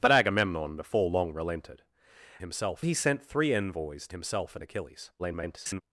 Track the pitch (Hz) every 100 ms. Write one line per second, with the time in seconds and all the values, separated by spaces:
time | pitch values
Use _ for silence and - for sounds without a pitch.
0 | 180 135 104 101 101 82 76 78 - 110
1 | 90 90 87 78 82 82 - 69 _ _
2 | _ - - - 90 - 101 80 165 160
3 | 147 139 - 147 156 110 98 85 78 73
4 | - 92 - 104 82 - - 107 78 -
5 | - _ 87 85 87 - - 95 _